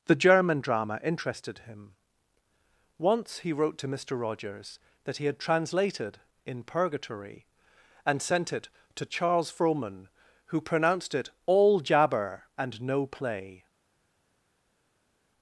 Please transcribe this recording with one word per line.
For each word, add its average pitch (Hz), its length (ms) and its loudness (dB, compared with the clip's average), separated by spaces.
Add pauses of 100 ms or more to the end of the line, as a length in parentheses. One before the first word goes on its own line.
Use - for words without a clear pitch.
The 170 80 6
German 180 460 6
drama 110 420 -2
interested 135 560 -6
him. 104 320 -20 (1040)
Once 208 420 0
he 170 140 -4
wrote 151 260 0
to 135 80 -6
Mister 135 280 -6
Rogers 107 640 -8 (240)
that 139 140 -8
he 143 80 -6
had 143 120 -2
translated 165 800 -2 (300)
"In 123 160 -10
Purgatory" 123 840 -6 (580)
and 143 160 2
sent 175 320 -2
it 127 180 -6 (260)
to 151 100 -6
Charles 175 460 0
Frohman, 110 560 -2 (400)
who 165 120 -2
pronounced 165 540 0
it 131 160 -4 (160)
"all 202 360 6
jabber 131 640 2 (120)
and 123 240 -6
no 135 240 -2
play." 98 600 -8 (1800)